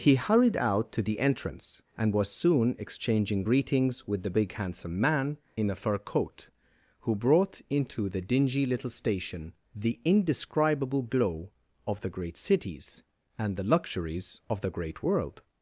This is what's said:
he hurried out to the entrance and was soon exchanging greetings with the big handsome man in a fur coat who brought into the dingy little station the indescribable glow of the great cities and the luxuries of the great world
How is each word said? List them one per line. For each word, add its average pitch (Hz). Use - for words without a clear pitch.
he 139
hurried 220
out 110
to 110
the 104
entrance -
and 110
was 101
soon 127
exchanging 104
greetings 131
with 101
the 95
big 104
handsome 90
man 147
in 107
a 95
fur 104
coat -
who 113
brought 151
into 135
the 95
dingy 131
little 123
station 90
the 110
indescribable 151
glow 98
of 104
the 95
great 85
cities -
and 104
the 95
luxuries 95
of 101
the 95
great 82
world 143